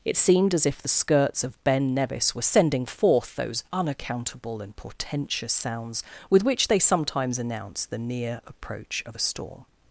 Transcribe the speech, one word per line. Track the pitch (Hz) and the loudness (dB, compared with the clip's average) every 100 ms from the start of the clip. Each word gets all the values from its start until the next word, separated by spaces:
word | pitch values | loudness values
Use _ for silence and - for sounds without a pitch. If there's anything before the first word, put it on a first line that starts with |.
It | - - | -2 0
seemed | - 180 196 | 4 6 6
as | 175 | 2
if | 143 - | 0 -2
the | - | -4
skirts | - - 147 139 - | -4 2 4 4 -2
of | 127 - | -6 -2
Ben | - 135 135 | 0 2 2
Nevis | 131 127 127 - | 0 -2 0 -2
were | - | -2
sending | - 214 165 135 | 2 4 4 2
forth | 120 - 202 127 - | -2 2 4 4 2
those | - 113 113 - | -6 -6 -6 -6
unaccountable | 185 165 135 - 120 117 127 117 113 | -4 -2 -4 -6 -6 -6 -10 -10 -8
and | 101 - | -10 -12
portentous | 113 - - 143 139 - 120 | -16 -12 -6 -4 -4 -6 -4
sounds | - 123 117 117 110 - - - | -4 -4 -4 -6 -10 -12 -20 4
with | 190 | 4
which | 226 240 - | 6 0 2
they | 208 | 4
sometimes | - 175 151 139 127 123 | 4 2 2 -2 -2 -2
announce | 120 113 101 - - | -4 -6 -8 -10 -8
the | 113 | -6
near | 117 123 120 120 - | -4 -4 -4 -6 -12
approach | - - 104 113 - - | -16 -12 -10 -8 -8 -8
of | |
a | 113 | -6
storm. | - - - - - _ _ | -6 -6 -10 -14 -20 _ _